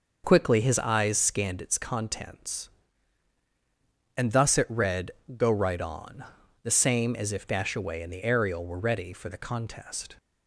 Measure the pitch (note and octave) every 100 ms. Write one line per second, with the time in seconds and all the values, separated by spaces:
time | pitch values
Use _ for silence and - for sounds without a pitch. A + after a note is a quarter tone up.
0 | _ _ - F3+ - A2+ B2+ B2 A#2 A2
1 | G#2+ G#2+ - - G2 F#2 - - - A#2+
2 | A2 - D#2+ - - - - _ _ _
3 | _ _ _ _ _ _ _ _ _ _
4 | _ - B2 C3 D3 - - A#2 G2 F#2
5 | F#2 - - A#2+ A#2 G#2 F#2 F2 E2+ D#2
6 | - - - - _ _ A#2 - C#3 A#2+
7 | A#2 A2+ G#2 G2+ - F#2+ F#2+ - F#2 E2
8 | E2 F2+ A2 A#2+ G2+ E2+ F2 F2 A2+ A2
9 | F#2 F#2+ - F#2+ - A#2+ A2+ - - -
10 | - - _ _